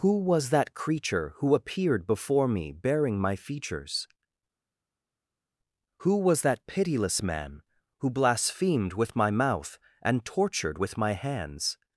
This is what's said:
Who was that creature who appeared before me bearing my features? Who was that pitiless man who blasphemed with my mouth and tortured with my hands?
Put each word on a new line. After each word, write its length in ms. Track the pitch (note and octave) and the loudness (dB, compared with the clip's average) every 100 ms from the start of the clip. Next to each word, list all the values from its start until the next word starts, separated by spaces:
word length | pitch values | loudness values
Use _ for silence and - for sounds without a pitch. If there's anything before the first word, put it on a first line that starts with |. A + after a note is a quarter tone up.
Who 160 | F#3+ G#3 | 4 2
was 320 | F#3 E3+ B2+ | 2 2 4
that 240 | D3 - | 2 2
creature 600 | - - D#3+ - F#2 D2+ | -4 -2 -2 0 -2 -4
who 180 | - C#3+ | -2 2
appeared 540 | D3+ - - F3+ A2 E2+ | 2 2 -2 2 2 0
before 400 | G#2+ - C#3 C3 | -2 2 2 2
me 240 | G2+ D2+ | 0 -2
bearing 480 | D2+ B2+ D3+ C#3+ G2+ | -4 -2 0 0 0
my 160 | F#2+ | 0
features? 720 | G2 - C#3+ - D#2 C#2+ - - _ _ _ _ _ _ _ _ _ _ _ _ _ _ _ _ _ _ _ | -2 -6 -10 -8 -8 -6 -8 -8 _ _ _ _ _ _ _ _ _ _ _ _ _ _ _ _ _ _ _
Who 140 | F3 G3+ | 0 2
was 260 | F#3 D#3 | 4 4
that 240 | C#3+ A#2+ - | 2 -2 -4
pitiless 540 | F#3+ F#3 C3+ F#2+ - | -2 0 2 0 0
man 420 | G2+ D#2 C#2+ D2 _ _ _ _ | -2 -4 -6 -14 _ _ _ _
who 100 | C3+ | -4
blasphemed 840 | B2 C3 A#2+ - - F#3 C#3+ F#2 | 2 2 2 -2 -2 0 2 0
with 240 | F#2+ A2+ A#2 | 0 -2 2
my 120 | G#2+ | 2
mouth 480 | G#2 C3+ F#2+ - - _ _ | 2 0 0 -6 -18 _ _
and 240 | - B2 | -2 -2
tortured 540 | - - G3 - D#2+ D#2 | -2 0 0 0 -6 -2
with 220 | F#2+ - | -4 -2
my 160 | G#2+ | -2
hands? 640 | G2+ C#3 C3+ D2+ D2 - - _ | -2 -4 -6 -8 -6 -8 -8 _